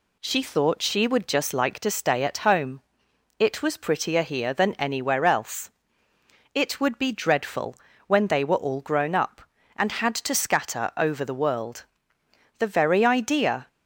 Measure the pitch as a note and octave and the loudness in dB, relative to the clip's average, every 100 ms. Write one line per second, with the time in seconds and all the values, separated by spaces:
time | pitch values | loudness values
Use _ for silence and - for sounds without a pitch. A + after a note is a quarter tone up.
0 | _ _ - E3 D#3+ D#3+ D3 - - G3+ | _ _ -4 -4 0 2 2 0 -2 0
1 | A#3 B3 - C#3+ - C3+ B2+ - G#3+ - | 2 0 0 -2 0 -2 -2 -2 -4 -2
2 | - B2 C#3 - G#3+ F#3 C3+ C3+ _ _ | 0 0 -2 0 2 2 0 -10 _ _
3 | _ _ _ _ A3 - D4+ - - D3+ | _ _ _ _ 0 2 -4 -4 -2 -2
4 | - E3 D#3+ C#3 A#2 C#3 F#3+ - C#3+ C3+ | 0 0 0 -2 -2 2 2 2 -4 -2
5 | B2+ C3+ E3+ B2+ G#2+ - - _ _ _ | 0 2 4 2 -2 -12 -14 _ _ _
6 | _ _ _ _ _ C#4 C#4+ - C#4 A#3 | _ _ _ _ _ -2 -2 0 -2 0
7 | C4 A3 D#3+ D3 - - A#2 - _ _ | -4 -2 0 0 0 -6 -6 -10 _ _
8 | _ G3+ G#3 D3 C#3 F3 C#3+ C3+ C#3 D3+ | _ 2 4 0 2 0 0 -6 -2 0
9 | D3 F3+ - - - _ _ - G#3 - | 0 0 -2 -6 -20 _ _ -4 -4 0
10 | A3+ A3+ - G#3+ - D#3+ - B2 A#2 - | -2 -2 -4 -4 0 -2 -2 -4 -4 0
11 | D#3 C#3+ C3 C3 D3 A#2+ A2+ - - _ | -2 0 -6 -2 0 -2 -6 -12 -20 _
12 | _ _ _ _ _ _ A3+ F3+ D3+ F#3 | _ _ _ _ _ _ -2 2 4 4
13 | A#3 B3+ A3+ D4 F3 A#2+ - _ | 4 2 0 0 0 -2 -8 _